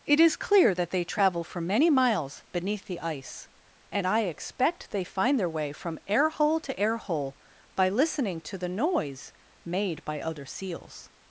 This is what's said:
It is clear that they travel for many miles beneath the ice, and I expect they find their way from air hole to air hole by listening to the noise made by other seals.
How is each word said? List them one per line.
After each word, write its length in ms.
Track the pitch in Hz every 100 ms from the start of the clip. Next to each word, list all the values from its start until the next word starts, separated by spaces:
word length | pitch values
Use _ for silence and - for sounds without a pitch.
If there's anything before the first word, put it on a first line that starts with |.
It 140 | - 294
is 160 | 330
clear 380 | - - 403 254
that 160 | 180 175
they 140 | 185
travel 400 | 175 - 196 175
for 180 | 165 180
many 300 | 170 214 330
miles 520 | 269 254 196 139 - -
beneath 340 | 175 185 208
the 140 | - 180
ice, 480 | 165 143 - - - _ _ _ _
and 160 | 202 185
I 140 | 220
expect 680 | 202 151 - - 262 - -
they 140 | 202
find 360 | 175 - 220 277
their 100 | 180
way 220 | 160 147
from 260 | 147 175 160 -
air 220 | 220 311
hole 300 | - 302 320
to 180 | - 180
air 180 | 208 226
hole 400 | - 160 139 - - - _
by 140 | - 185
listening 520 | 208 311 - 226 165
to 160 | - 190
the 120 | 180
noise 640 | 185 302 330 147 135 - _ _ _
made 400 | 165 180 202 156
by 160 | - 151
other 260 | 165 151
seals. 680 | 135 - 190 165 - - - _ _